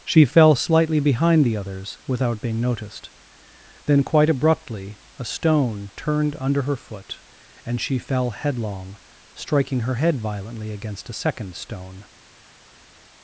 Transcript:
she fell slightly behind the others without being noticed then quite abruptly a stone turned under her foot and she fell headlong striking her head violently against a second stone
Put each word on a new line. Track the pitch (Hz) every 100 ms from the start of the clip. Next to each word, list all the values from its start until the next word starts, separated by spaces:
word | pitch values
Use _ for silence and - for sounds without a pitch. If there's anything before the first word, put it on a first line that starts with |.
she | - 160
fell | 139 165 156
slightly | 147 - 160 160 156
behind | 143 120 170 165
the | 127 107
others | 98 95 95 - -
without | 123 123 110
being | 120 113
noticed | 123 120 104 - - - - - - - - -
then | - 143
quite | 131 156 151
abruptly | 135 151 160 - 107 98 107 - -
a |
stone | 123 - 160 156 127 104 101
turned | - - 151 151 -
under | 131 139
her | 131 139
foot | - 104 - - - - - -
and | - 120
she | - 131
fell | - 131 127
headlong | 110 147 123 107 98 92 104 - - -
striking | - - 147 139 127
her | 117
head | 120 160 139
violently | 107 104 101 113 107
against | 104 110 101 -
a |
second | - 131 - 98
stone | 92 - 95 92 95 101 - - - - _ - - - - - _